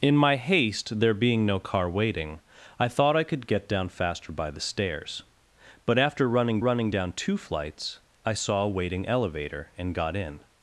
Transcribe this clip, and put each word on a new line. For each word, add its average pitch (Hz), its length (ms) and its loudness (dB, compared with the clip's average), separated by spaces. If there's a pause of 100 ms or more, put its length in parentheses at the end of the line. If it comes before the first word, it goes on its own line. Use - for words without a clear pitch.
In 143 160 4
my 143 180 6
haste, 123 640 0
there 113 140 4
being 110 320 2
no 101 140 2
car 92 280 0
waiting, 87 540 -2 (380)
I 123 80 2
thought 147 280 2
I 160 80 2
could 151 220 -4
get 101 240 0
down 92 200 0
faster 85 420 -4
by 78 180 -4
the 73 100 -10
stairs. - 640 -6 (640)
But 120 140 4
after 139 280 2
running 117 320 2
running 117 320 2
down 92 240 -2
two - 240 -2
flights, - 640 -8 (260)
I 110 100 0
saw 101 300 0
a 104 60 0
waiting 92 380 -2
elevator 78 680 -4
and 90 200 -4
got 82 200 -2
in. 78 260 -6 (220)